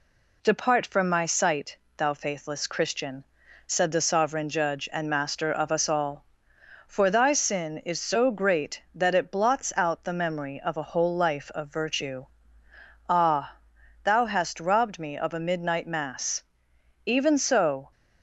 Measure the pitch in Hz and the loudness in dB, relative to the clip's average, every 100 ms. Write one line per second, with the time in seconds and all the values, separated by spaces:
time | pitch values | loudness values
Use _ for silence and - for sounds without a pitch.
0 | _ _ _ _ - 208 - 240 - 202 | _ _ _ _ 0 2 2 2 2 0
1 | 180 170 170 - 185 147 - - _ - | 2 0 0 2 2 0 -6 -18 _ -4
2 | 151 143 147 143 - 147 - - 160 - | -2 -2 -6 -6 -8 -8 -6 -2 -2 -2
3 | 143 131 - _ - - - - 175 160 | -8 -10 -18 _ -20 -20 -6 -2 0 0
4 | - 170 151 156 151 156 147 143 - 160 | 2 2 2 -2 -4 0 0 -2 -6 -6
5 | 156 147 147 - 156 151 151 156 165 151 | -2 -2 -2 -4 -2 -2 0 0 0 0
6 | 143 147 _ _ _ _ - - _ - | -2 -8 _ _ _ _ -20 -20 _ 2
7 | 196 220 269 294 - 196 160 156 - 165 | 4 6 4 2 -2 -4 -6 -8 -6 -6
8 | - 208 262 196 196 165 143 - _ 170 | -2 2 2 2 2 2 -2 -12 _ 0
9 | 180 180 170 196 220 269 - - 170 165 | 2 2 0 0 2 2 -2 0 0 0
10 | 185 175 170 151 139 139 175 156 147 170 | -4 -4 -2 -4 -8 -6 -6 -6 -4 0
11 | 170 175 170 143 - - 147 160 156 - | 2 2 0 0 -6 -10 -6 -4 -4 -4
12 | 143 131 127 _ _ - _ - - - | -6 -10 -14 _ _ -20 _ -20 -20 -18
13 | - 175 165 147 135 - _ _ - - | 2 4 6 4 -2 -18 _ _ -20 -4
14 | 196 220 226 202 165 - 170 214 240 180 | 2 2 4 0 -2 -4 2 2 2 -4
15 | 156 143 156 165 165 180 170 170 165 160 | -8 -4 -4 -2 -2 -2 0 -2 -2 -4
16 | 139 - - - _ _ _ _ _ _ | -4 -6 -6 -6 _ _ _ _ _ _
17 | - 247 294 285 - 233 160 135 135 _ | -2 2 2 2 2 4 4 0 -8 _
18 | _ _ | _ _